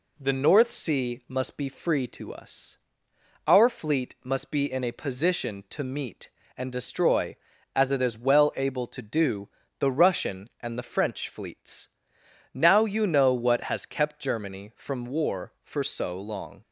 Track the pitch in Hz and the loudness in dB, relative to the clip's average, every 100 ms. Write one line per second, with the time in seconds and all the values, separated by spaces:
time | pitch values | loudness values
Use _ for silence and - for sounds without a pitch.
0 | _ _ 135 135 143 196 233 - - 143 | _ _ -4 2 4 6 4 0 0 0
1 | 123 120 _ 131 127 - 139 - - 147 | -2 -6 _ -2 -2 -4 -8 -4 0 0
2 | 127 - 104 - - - - - _ _ | 0 -6 -10 -10 -10 -12 -12 -18 _ _
3 | _ _ _ _ - 185 240 - 151 139 | _ _ _ _ 4 6 6 2 -2 0
4 | 127 - 127 135 - 147 139 131 127 - | -2 -10 -4 -4 0 -2 0 -2 -4 -4
5 | 143 127 170 180 120 101 - - 131 139 | -6 0 0 0 -4 -6 -10 -8 -6 -4
6 | 131 - - _ _ - 131 123 - - | -6 -10 -16 _ _ -8 -6 -2 -2 2
7 | 170 110 87 - _ _ _ - 135 135 | 2 4 0 -8 _ _ _ 0 2 2
8 | 127 113 123 147 147 - 135 127 123 - | 0 0 4 4 4 2 -2 -2 -6 -8
9 | 107 156 156 104 98 _ _ _ 139 131 | -4 0 2 0 -8 _ _ _ 0 4
10 | 180 175 110 95 104 _ 120 117 - - | 4 4 -4 -6 -12 _ -6 -6 -4 -2
11 | 156 - - - 95 - - - - _ | -2 -2 -10 -8 -10 -10 -8 -6 -8 _
12 | _ _ _ _ _ 131 165 202 220 208 | _ _ _ _ _ 0 4 4 2 0
13 | 208 151 135 127 120 120 - 110 - - | 2 4 4 2 2 0 0 -4 -6 -2
14 | 151 - 139 117 101 95 104 _ - 127 | -2 -2 -4 -4 -6 -10 -14 _ -8 -6
15 | 120 147 139 95 90 _ _ 147 135 - | -4 -2 -2 -2 -8 _ _ -4 -2 -2
16 | 95 90 104 104 78 85 _ | -4 -4 -6 -8 -8 -14 _